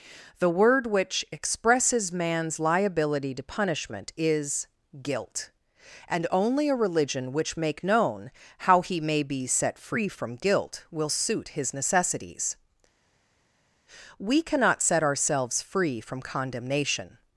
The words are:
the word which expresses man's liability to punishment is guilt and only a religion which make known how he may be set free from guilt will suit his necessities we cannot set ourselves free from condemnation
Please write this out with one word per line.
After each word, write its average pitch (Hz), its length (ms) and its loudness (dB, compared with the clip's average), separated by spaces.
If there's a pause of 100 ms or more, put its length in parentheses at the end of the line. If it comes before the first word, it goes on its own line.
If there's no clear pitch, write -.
(380)
the 180 100 4
word 233 380 4
which 196 440 0
expresses 226 800 2
man's 165 480 -2
liability 156 760 0
to 135 80 -10
punishment 143 720 -4
is 151 500 0 (340)
guilt 123 500 -6 (560)
and 170 240 -2
only 254 380 2
a 277 60 2
religion 156 560 0
which 156 260 -2
make 156 260 -2
known 170 480 0 (280)
how 180 220 6
he 175 180 -4
may 151 240 0
be 135 240 -4
set - 300 0
free 143 300 -4
from 120 280 -8
guilt 160 560 0
will 156 180 -2
suit - 400 -2
his 135 240 -4
necessities - 840 -2 (1600)
we 247 220 2
cannot 240 400 2
set 165 220 2
ourselves 143 580 0
free 151 400 -2
from 127 220 -10
condemnation 131 960 -4 (180)